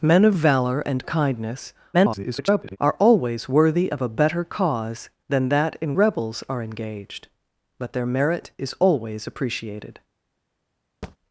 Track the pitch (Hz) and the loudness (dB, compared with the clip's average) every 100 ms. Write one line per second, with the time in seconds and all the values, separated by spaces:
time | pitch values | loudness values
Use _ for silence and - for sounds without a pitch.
0 | 151 175 214 190 151 135 123 131 - 131 | 4 6 6 4 2 2 0 -2 -2 -4
1 | - 165 143 117 113 127 - _ _ 170 | -2 0 0 -2 -6 -8 -14 _ _ 2
2 | 196 107 98 117 - 202 - 196 143 - | 2 0 -6 -4 0 0 -2 -2 -2 4
3 | 214 214 123 117 - 139 160 156 185 135 | 4 4 2 -4 0 4 4 2 -2 -2
4 | 123 113 151 170 170 - 175 120 110 113 | -4 0 0 0 -6 -2 0 0 -4 -8
5 | - _ _ 139 127 143 156 - 160 139 | -14 _ _ 0 2 2 0 -2 -2 2
6 | 214 208 113 113 - 127 110 110 110 104 | 2 2 -6 -6 -6 -6 -6 -8 -8 -8
7 | 98 - - _ _ _ _ _ 123 127 | -12 -16 -18 _ _ _ _ _ -6 -4
8 | 123 127 147 170 - - 135 - 185 147 | -2 0 0 -2 -8 -10 -10 2 2 2
9 | 113 107 - - 123 - 113 104 110 - | -2 -8 -10 -6 -4 -4 -8 -10 -14 -18
10 | _ _ _ _ _ _ _ _ _ _ | _ _ _ _ _ _ _ _ _ _
11 | - _ _ | -18 _ _